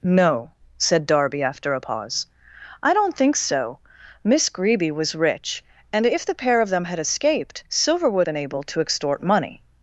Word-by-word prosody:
"No," 180 -10 +3 0.3
said 165 - +3
Darby 145 -2 +1
after 140 +1 -2
a - - -4
pause, - - -4 0.6
"I - - +4
don't 405 -4 +2
think 280 +2 +3
so. - - -1 0.4
Miss 280 +8 +4
Greeby 185 -4 0
was 155 +1 -2
rich, 160 -1 -1 0.3
and 215 +2 +2
if 325 +7 +1
the 390 - -2
pair 245 -6 +2
of 220 - -1
them 180 -1 0
had 175 -2 -6
escaped 300 - -1
Silver 310 -1 +2
would 180 -5 +1
been 160 -2 -4
able 140 -1 -6
to 160 - -4
extort 145 -2 -1
money. 205 +4 0
180 Hz, 175 wpm, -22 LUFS, 150-250 Hz, 0.6 s, I